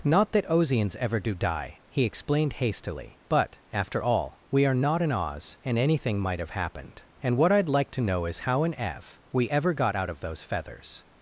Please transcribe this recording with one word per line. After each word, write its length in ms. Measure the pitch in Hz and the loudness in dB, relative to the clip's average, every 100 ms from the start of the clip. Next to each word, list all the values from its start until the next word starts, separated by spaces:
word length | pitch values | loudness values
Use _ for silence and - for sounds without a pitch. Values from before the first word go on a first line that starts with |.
Not 280 | 147 170 214 | 4 4 4
that 180 | 214 - | 0 2
Ozians 460 | 165 156 127 104 | 2 4 2 2
ever 240 | - 120 110 | 0 -2 0
do 160 | 110 | -2
die," 460 | 92 95 80 67 - - | -2 -2 -2 -6 -14 -6
he 180 | - | -2
explained 480 | 117 - - 147 151 | 0 -2 -2 0 0
hastily, 680 | - 123 - - 73 57 - _ | 0 -2 -2 -6 -8 -12 -18 _
"but, 300 | 151 - - _ | 0 0 -6 _
after 300 | 104 95 110 | -4 -2 -2
all, 380 | 120 107 69 - _ | 0 0 -2 -10 _
we 160 | 139 | 2
are 80 | 139 | 4
not 280 | 127 143 165 | 2 2 0
in 100 | 165 | 0
Oz 460 | 110 80 73 - - - | 0 -2 -4 -8 -8 -2
and 120 | 117 | 0
anything 420 | 139 156 123 101 | 2 2 0 -2
might 200 | 95 87 | -2 -2
have 120 | 82 | -4
happened. 500 | 101 85 73 65 - - - | -4 -6 -6 -14 -18 -20 -6
And 140 | 127 120 | 0 2
what 160 | 170 | 4
I'd 160 | 202 170 | 4 4
like 240 | 143 139 | 0 0
to 100 | - | 0
know 240 | 110 92 85 | 0 2 0
is 140 | - | -2
how 240 | - 127 | -2 0
in 100 | 165 143 | 0 -2
Ev 440 | 104 95 - - - | -6 -6 -16 -20 -2
we 180 | 127 120 | 0 2
ever 260 | 147 165 | 2 0
got 220 | 143 117 98 | 2 0 0
out 140 | 90 | -2
of 100 | 82 | -4
those 240 | 85 80 | -6 -6
feathers." 600 | - 90 - - - - - - | -4 -6 -6 -12 -10 -10 -12 -20